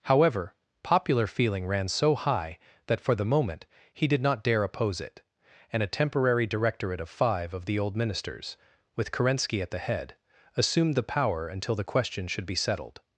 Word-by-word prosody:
However, 135 - +4 0.3
popular 155 - +3
feeling 100 -3 0
ran 100 0 0
so 150 +11 +4
high 95 - -2 0.3
that - - +1
for 125 - +3
the 105 -2 -2
moment 145 +7 +1 0.3
he 155 - +1
did 145 -3 +2
not 140 -4 +1
dare 115 -4 +3
oppose 100 -2 -2
it, - - -12 0.5
and 115 -2 +1
a - - 0
temporary 130 -4 +2
Directorate 105 -4 -1
of 80 - -8
Five 90 -2 0
of 90 -1 -7
the 105 +1 -1
old 100 +1 -2
Ministers, 110 -8 -4 0.4
with - - -3
Kerensky 125 -4 +1
at 90 - -6
the - - -5
head, - - -4 0.4
assumed 165 -3 +3
the 125 - +2
power 115 - -1
until 95 +6 -3
the 105 -2 -4
question 105 -6 -1
should 95 +1 -4
be 100 - -5
settled. 85 - -2
110 Hz, 180 wpm, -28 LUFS, 95-130 Hz, 0.5 s, However